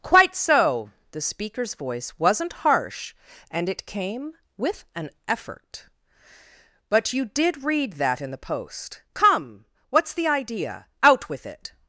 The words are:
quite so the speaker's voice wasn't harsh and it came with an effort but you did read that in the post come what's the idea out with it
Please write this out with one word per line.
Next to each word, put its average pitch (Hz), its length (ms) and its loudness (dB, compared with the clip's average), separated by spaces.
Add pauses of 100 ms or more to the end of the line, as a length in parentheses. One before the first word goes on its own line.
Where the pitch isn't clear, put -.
quite 370 340 6
so 143 560 2 (200)
the 156 100 -8
speaker's 214 540 -6
voice 123 420 -8
wasn't 214 360 2 (100)
harsh 156 500 0 (360)
and 170 180 -2
it - 180 -6
came 226 500 -8 (220)
with 285 280 -4 (100)
an 160 140 -8 (180)
effort - 640 -8 (1000)
but 220 260 0
you 262 120 -2
did 294 380 0
read 285 300 -2
that 135 280 -2
in 131 100 -8
the 131 60 -10
post - 640 -10 (120)
come 147 520 0 (240)
what's 320 240 0
the 330 140 -2
idea 214 600 -4 (140)
out 277 280 6
with 135 160 -8
it - 280 -14 (140)